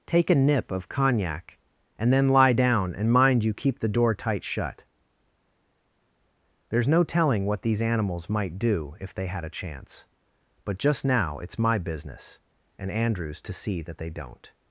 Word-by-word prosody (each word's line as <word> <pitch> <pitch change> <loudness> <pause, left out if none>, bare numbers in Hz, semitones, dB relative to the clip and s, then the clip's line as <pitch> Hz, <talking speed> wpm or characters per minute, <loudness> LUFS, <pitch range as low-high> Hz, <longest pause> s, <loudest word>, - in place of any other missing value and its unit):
Take 170 +1 +2
a 180 - +6
nip 140 -3 +2
of 95 -1 -5
cognac 105 - -1 0.4
and 115 +3 +2
then 135 +1 +4
lie 135 -1 +7
down, 115 -8 +2
and 110 +3 0
mind 125 -1 +5
you 110 0 0
keep 135 +4 -2
the 110 - -1
door 115 +1 +2
tight 105 -1 -3
shut. - - -5 1.8
There's 120 +2 +1
no 165 +4 +5
telling 150 - +1
what 105 -2 -2
these 110 -2 0
animals 105 -7 -1
might 100 -4 -3
do 95 -10 -1
if 95 0 -11
they 95 - -5
had 90 -2 -6
a 80 - -8
chance, 80 -6 -9 0.6
but 100 -2 -4
just 145 +3 +1
now 100 - +1
it's 85 - -8
my 115 -1 +2
business 80 -5 -8 0.4
and 95 0 -7
Andrew's 105 -9 -2
to - - -7
see 95 -5 -2
that 80 +1 -13
they 80 0 -7
don't." 75 -6 -13
110 Hz, 175 wpm, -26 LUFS, 90-125 Hz, 1.8 s, lie